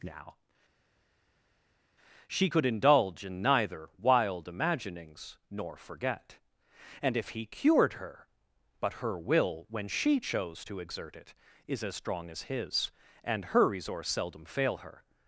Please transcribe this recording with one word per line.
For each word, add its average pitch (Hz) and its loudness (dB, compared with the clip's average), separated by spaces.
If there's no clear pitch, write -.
Now, 76 -12
she 185 2
could 156 4
indulge 110 6
in 92 -6
neither 98 2
wild 101 4
imaginings 90 -6
nor 90 -8
forget. 101 -6
And 123 0
if 110 -2
he 113 -6
cured 269 4
her! - -12
but 101 -2
her 107 -4
will 90 0
when 104 -4
she 285 2
chose 90 -4
to 98 -8
exert 85 -10
it - -18
is 123 -4
as 98 -4
strong 85 -6
as 82 -10
his, - -4
and 104 -2
her 220 4
resource 92 -4
seldom 87 -4
fail 135 -2
her. - -16